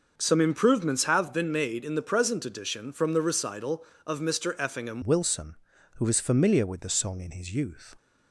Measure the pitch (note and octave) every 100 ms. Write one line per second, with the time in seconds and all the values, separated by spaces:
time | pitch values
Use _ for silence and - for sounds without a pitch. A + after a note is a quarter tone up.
0 | _ _ - D#3+ D#3+ D3+ A3+ C4+ E3 C3
1 | - F3 D#3 D#3 E3+ D3+ C3+ A#2 D3 D#3
2 | D3+ A3 A#3 G#3 B2 G#2+ G2 G#2+ A#2+ -
3 | D#3+ D#3+ D#3+ - A#2 G#2 A#2 D#3+ - _
4 | - D3+ D#3+ D#3 F3 D#3+ C#3 C3 A#2 A2+
5 | G#2+ E3+ F3 - D#2 - _ _ _ -
6 | A2+ A2+ - B2+ G3 F3+ F#2+ F#2 F#2+ -
7 | G#2 F#2 F2+ F2+ F2 A2+ B2 D#2+ - -
8 | _ _ _